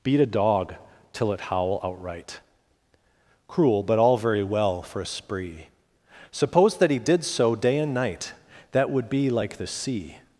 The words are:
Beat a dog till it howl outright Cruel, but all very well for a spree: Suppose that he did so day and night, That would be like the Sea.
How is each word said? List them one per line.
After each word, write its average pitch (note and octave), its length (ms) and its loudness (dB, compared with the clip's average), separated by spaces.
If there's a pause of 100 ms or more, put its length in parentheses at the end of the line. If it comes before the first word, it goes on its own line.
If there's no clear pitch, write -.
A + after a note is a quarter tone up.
Beat C#3 160 2
a D3 60 6
dog G2+ 500 0 (380)
till G#2+ 180 0
it G2 100 -4
howl F#2 420 -2
outright F2+ 580 -10 (1040)
Cruel, A#2 360 2
but A2 160 2
all A#2+ 180 4
very G#2+ 260 0
well G2 400 -2
for - 180 -10
a F2+ 60 -8
spree: F2 640 -10 (640)
Suppose F3 460 2
that E3 140 4
he C3+ 80 0
did D#3 260 2
so A#2 300 2
day B2 240 0
and D3+ 160 -2
night, B2 380 -4 (400)
That C3 180 2
would B2 180 -2
be C#3 220 0
like G#2+ 280 -2
the F#2 100 -8
Sea. F2+ 520 -8 (220)